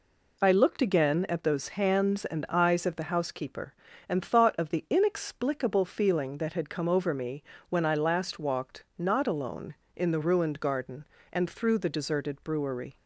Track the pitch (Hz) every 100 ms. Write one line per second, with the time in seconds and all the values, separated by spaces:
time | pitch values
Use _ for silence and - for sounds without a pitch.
0 | _ _ _ _ 196 185 269 - 220 175
1 | 147 156 185 170 156 143 - - 196 190
2 | 196 202 - 160 - 170 175 175 180 165
3 | 156 175 170 - 147 - - _ - -
4 | - 180 - 233 226 - 160 165 _ 320
5 | 415 - - - 254 294 233 196 180 -
6 | 202 165 135 143 156 175 151 - 170 185
7 | 180 135 123 143 - - _ 175 160 151
8 | 156 170 180 - 147 127 131 - _ -
9 | 175 233 277 151 127 - - - _ -
10 | 175 160 156 180 160 143 143 135 127 131
11 | - _ _ - 175 - 226 226 175 147
12 | 139 151 143 139 - 156 139 123 127 -